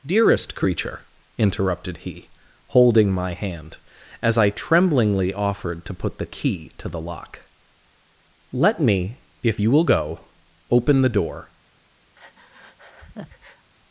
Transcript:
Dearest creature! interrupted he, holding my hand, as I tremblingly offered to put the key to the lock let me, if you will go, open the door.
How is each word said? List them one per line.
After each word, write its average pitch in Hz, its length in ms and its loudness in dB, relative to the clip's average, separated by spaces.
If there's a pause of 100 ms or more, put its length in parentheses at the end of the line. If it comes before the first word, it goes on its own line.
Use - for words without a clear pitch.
Dearest 180 520 2
creature! - 500 -4 (320)
interrupted 95 600 0
he, 87 320 -12 (380)
holding 113 440 6
my 92 240 -2
hand, 82 420 -8 (420)
as 113 160 0
I 107 140 4
tremblingly 110 800 2
offered 95 540 -4
to - 80 -8
put - 240 -6
the 87 80 -4
key 85 520 -6
to - 120 -10
the 85 120 -6
lock - 440 -12 (1080)
let 156 280 0
me, 104 400 0 (200)
if 110 200 -2
you 107 100 2
will 143 140 4
go, 82 380 -2 (500)
open 131 320 2
the 127 60 2
door. 85 420 -4 (2500)